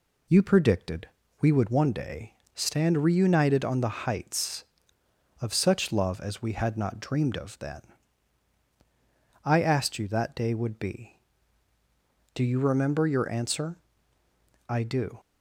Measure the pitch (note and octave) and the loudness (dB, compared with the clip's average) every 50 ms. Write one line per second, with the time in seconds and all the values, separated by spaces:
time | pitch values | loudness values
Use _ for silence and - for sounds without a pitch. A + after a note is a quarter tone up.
0 | _ _ _ _ _ _ D#3+ G3 G3 - G3+ G3 D3+ A#2+ G#2 - _ - D#2+ D#2+ | _ _ _ _ _ _ 4 4 6 6 4 6 6 6 2 2 _ -8 -8 -8
1 | - - _ _ _ _ _ _ - D#3 D3+ C3+ A#2 G2+ A#2+ C#3 D3+ C#3+ A2 - | -10 -14 _ _ _ _ _ _ 2 4 4 4 2 2 2 2 2 2 0 -4
2 | - - - - A2+ - _ _ _ _ _ - - - - D3+ D#3 E3+ E3+ D3+ | -8 -10 -10 -12 -12 -16 _ _ _ _ _ -8 -8 -4 -2 0 0 2 2 2
3 | D3 E3 F3 F3+ F#3+ F#3 F3+ D#3+ D3 C#3+ C#3 C3+ C3 - B2+ B2+ B2 A2 - - | 2 2 2 4 4 4 4 4 4 4 4 2 0 0 -2 0 -2 -2 -4 -4
4 | - C3 G#2+ F2+ - _ - - - - - - - _ _ _ _ _ _ _ | -4 -4 -4 -4 -6 _ -8 -6 -6 -6 -8 -12 -14 _ _ _ _ _ _ _
5 | _ _ _ _ _ _ _ _ B2 A2 - - - F#3 F#3+ - - - A#2 G#2+ | _ _ _ _ _ _ _ _ -8 -4 -2 2 2 2 2 2 0 -2 0 0
6 | F#2+ F#2 F#2 - - G2+ G2+ - - A2+ G#2 - A2+ A2+ A2 A2+ G#2 F#2+ - G#2+ | 0 0 -2 -4 -8 -8 -8 -6 -6 -6 -4 -2 -2 -2 0 -2 -4 -4 -4 -8
7 | - - C3 D3 D#3 C3+ G#2 - - - - _ - C#2+ C#2+ - _ _ _ _ | -8 -4 -2 -2 0 -2 -2 -6 -10 -12 -14 _ -12 -12 -12 -14 _ _ _ _
8 | _ _ _ _ _ _ _ _ _ _ _ _ _ _ _ _ _ _ _ _ | _ _ _ _ _ _ _ _ _ _ _ _ _ _ _ _ _ _ _ _
9 | _ _ _ _ _ _ _ _ _ C#3+ D3+ E3+ D#3 D#3+ D3+ C#3+ - - - - | _ _ _ _ _ _ _ _ _ 2 2 2 4 2 2 2 0 -4 -6 -6
10 | G#2+ G2 G#2+ A2 A#2 - - - A#2 A2+ A#2 A2 A#2 A2+ A2 _ A2 F#2+ - - | -6 -2 -2 -2 -2 -4 -4 -4 -2 -2 -2 -2 -4 -6 -4 _ -8 -8 -8 -10
11 | A#2 - _ _ _ _ _ _ _ _ _ _ _ _ _ _ _ _ _ _ | -16 -20 _ _ _ _ _ _ _ _ _ _ _ _ _ _ _ _ _ _
12 | _ _ _ _ _ _ _ - B2+ B2 B2 B2+ C#3 C#3 C3 C3+ C3+ C#3 D3 D#3 | _ _ _ _ _ _ _ -2 -2 0 0 2 2 2 2 2 2 0 0 0
13 | D#3+ D#3+ C#3+ B2+ A#2+ - A2+ A#2 A#2+ - - - D3+ D#3+ F3 _ _ _ _ _ | 0 2 0 0 -2 -2 -4 -4 -4 -4 -4 -6 -6 -8 -8 _ _ _ _ _
14 | _ _ _ _ _ _ _ _ _ _ _ _ _ - B2 A#2 A#2 A2+ B2+ C3 | _ _ _ _ _ _ _ _ _ _ _ _ _ -6 -4 -4 -2 -2 -2 -4
15 | A2+ - - - _ _ _ _ | -4 -4 -8 -16 _ _ _ _